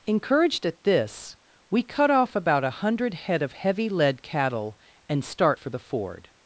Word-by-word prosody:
Encouraged 275 - +2
at 170 0 -4
this, 110 - 0 0.3
we 225 +5 +2
cut 290 +3 +2
off 255 -5 +4
about 165 -8 +2
a 135 - +1
hundred 230 +2 0
head 165 0 -2
of 140 -2 -3
heavy 195 +4 -1
lead 145 - +1
cattle 115 -7 -3 0.3
and 145 -2 -1
start - - +1
for - - -10
the - - -7
ford. - - -8
185 Hz, 175 wpm, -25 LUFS, 140-225 Hz, 0.3 s, off